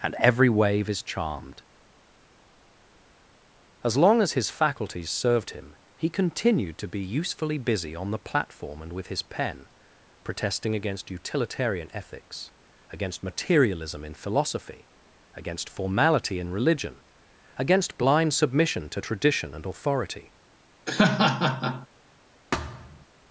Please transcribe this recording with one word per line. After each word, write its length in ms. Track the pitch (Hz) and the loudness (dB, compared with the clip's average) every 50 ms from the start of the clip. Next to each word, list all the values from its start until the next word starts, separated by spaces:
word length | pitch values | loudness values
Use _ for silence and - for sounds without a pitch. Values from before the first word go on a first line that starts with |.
| - | -4
And 120 | 92 - - | -4 0 4
every 300 | - 123 120 120 131 123 | 4 4 6 6 6 6
wave 400 | 110 104 107 101 104 104 101 104 | 6 6 4 4 4 2 0 0
is 140 | 104 - - | -4 -4 -6
charmed." 600 | - - 98 82 78 76 69 - 67 67 - _ _ _ - _ _ _ - _ _ _ _ _ _ _ _ _ _ _ _ _ _ _ _ _ _ _ - _ _ _ _ _ _ _ _ _ _ _ _ _ - _ _ - | -6 -6 -4 -4 -4 -4 -6 -10 -14 -16 -18 _ _ _ -20 _ _ _ -20 _ _ _ _ _ _ _ _ _ _ _ _ _ _ _ _ _ _ _ -20 _ _ _ _ _ _ _ _ _ _ _ _ _ -20 _ _ -2
As 140 | 120 107 | 0 4
long 240 | 131 160 196 226 233 | 6 6 6 6 6
as 120 | 208 156 - | 4 2 2
his 160 | 135 113 - | -2 -2 -2
faculties 600 | - - 156 147 143 - 110 - - 90 87 - | 0 2 2 2 2 -2 -8 -6 -6 -8 -6 -6
served 420 | - - - 123 120 117 104 - | -6 0 2 4 4 4 2 -2
him 240 | - 71 67 73 76 - _ _ _ | -12 -12 -14 -16 -20 -20 _ _ _
he 140 | - - 170 | -4 -4 -2
continued 720 | - - 190 170 - - - 240 226 147 101 82 80 - | 0 2 0 0 0 2 2 4 4 4 2 -2 -4 -8
to 80 | - | -8
be 120 | 92 - 101 | -6 -4 -6
usefully 600 | 98 92 104 143 175 - - - 156 156 156 147 | -4 -2 -2 -4 -4 -4 -6 -4 -4 -4 -4 -2
busy 360 | 117 123 113 95 87 78 80 | 0 0 0 0 -2 -6 -6
on 140 | 82 92 101 | -6 -4 -4
the 160 | 107 110 _ | -4 -4 _
platform 560 | - - 143 - - - - 90 73 73 76 | -2 -2 -2 -2 -2 -8 -10 -10 -10 -8 -10
and 100 | 80 82 | -10 -8
with 140 | 85 92 92 | -6 -8 -6
his 140 | - 98 87 | -6 -6 -8
pen, 460 | - _ - - 139 107 73 67 67 - _ _ - _ _ _ _ _ _ _ _ | -8 _ -6 -4 -4 -4 -4 -8 -16 -20 _ _ -20 _ _ _ _ _ _ _ _
protesting 500 | - 101 - - 101 - - - 110 110 | -8 -6 -2 -2 -2 -2 -2 -2 -2 -2
against 380 | 104 98 101 98 95 - - | -2 -2 -4 -6 -6 -8 -10
utilitarian 800 | 95 87 - - - 143 120 - - - 127 117 101 87 80 - - | -10 -10 -8 -4 -2 -2 -2 -2 -2 -2 -2 -2 -2 -4 -6 -8 -10
ethics, 560 | 107 - - - 65 _ _ - - - - _ _ _ _ _ _ _ _ | -12 -10 -10 -14 -16 _ _ -14 -14 -14 -16 _ _ _ _ _ _ _ _
against 300 | - 90 98 92 90 - | -6 -4 -4 -4 -4 -6
materialism 800 | - 95 - - - - 180 151 131 107 90 82 80 78 - 73 76 | -6 -6 -6 -6 -2 2 4 6 6 4 2 -4 -6 -8 -8 -10 -10
in 120 | 76 78 | -10 -12
philosophy, 720 | - - 101 104 135 151 - - - - - - - - _ _ _ _ _ _ _ _ _ - | -8 -6 -2 0 0 0 0 -4 -6 -8 -10 -18 -18 -20 _ _ _ _ _ _ _ _ _ -18
against 340 | - 78 85 85 85 - - | -10 -8 -8 -8 -8 -10 -10
formality 720 | - - 95 95 95 113 135 160 160 123 - - 98 90 | -6 -6 -4 0 2 4 6 6 6 4 2 0 -4 -4
in 100 | 87 87 | -4 -4
religion, 460 | 90 101 123 156 165 131 - 76 64 - _ _ _ _ _ _ _ _ _ - - | -2 2 2 2 2 2 -2 -8 -10 -14 _ _ _ _ _ _ _ _ _ -16 -6
against 440 | - 135 139 180 196 185 - - - | -4 2 2 4 2 2 -2 -2 2
blind 340 | 123 131 143 160 165 156 139 | 4 4 6 6 4 2 4
submission 560 | - 156 131 123 147 165 156 - 90 78 76 | 2 2 2 4 2 2 2 0 -4 -6 -4
to 100 | - - | -6 -6
tradition 560 | - - 110 101 - 147 139 - - 73 73 | -4 -4 -4 2 2 2 2 2 -4 -6 -10
and 120 | 76 87 | -8 -8
authority. 680 | 95 90 - - 143 139 131 104 - - - - - _ _ _ _ _ _ _ _ _ _ _ - - - 214 - - - 208 - - - 170 139 - - - 135 - - - _ _ _ _ _ _ _ _ _ _ _ _ _ - - - - - - - - - - - _ _ _ _ _ | -8 -8 -4 -2 -2 0 0 -2 -4 -8 -14 -14 -18 _ _ _ _ _ _ _ _ _ _ _ -6 2 4 4 4 6 4 4 2 4 2 0 -2 0 -2 -4 -4 -6 -6 -12 _ _ _ _ _ _ _ _ _ _ _ _ _ -6 -6 -6 -10 -12 -14 -18 -20 -20 -20 -20 _ _ _ _ _